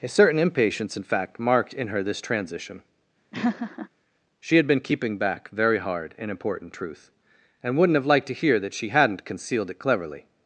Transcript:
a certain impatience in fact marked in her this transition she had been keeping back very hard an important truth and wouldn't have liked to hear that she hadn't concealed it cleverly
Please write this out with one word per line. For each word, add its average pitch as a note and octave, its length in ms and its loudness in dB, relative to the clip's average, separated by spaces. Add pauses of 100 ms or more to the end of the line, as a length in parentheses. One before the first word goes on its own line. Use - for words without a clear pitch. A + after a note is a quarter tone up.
a B2 40 -8
certain D#3 320 6
impatience A#2 580 0
in G2+ 60 -8
fact F#2+ 340 -4
marked A#2+ 380 0
in B2+ 140 -6
her G2+ 120 -2
this G2 200 -4
transition F#2 600 -6 (1600)
she - 160 2
had D#3+ 100 6
been C3+ 140 4
keeping A#2+ 380 -2
back F#2+ 320 -4
very A2 260 2
hard F2+ 400 -4
an G#2 140 -8
important F2+ 420 -6
truth - 380 -12 (520)
and B2 140 -2
wouldn't E3+ 200 4
have C3+ 100 0
liked C#3+ 220 4
to B2+ 60 -6
hear C3 240 2
that G2 140 -4
she - 160 -8
hadn't A2+ 380 2
concealed G2 440 -4
it F#2 100 -12
cleverly E2+ 480 -2 (200)